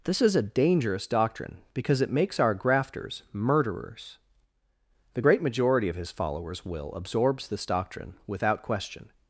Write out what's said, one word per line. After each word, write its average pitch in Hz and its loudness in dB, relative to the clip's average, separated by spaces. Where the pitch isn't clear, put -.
This - 0
is 214 6
a 143 6
dangerous 120 2
doctrine - -2
because 131 2
it 131 2
makes 160 0
our 117 4
grafters - -2
murderers! 113 -2
The 120 -4
great 160 4
majority 123 2
of 80 -2
his 85 -8
followers 82 -6
will 78 -8
absorbs 117 -2
this - -6
doctrine - -4
without 104 -2
question. - -6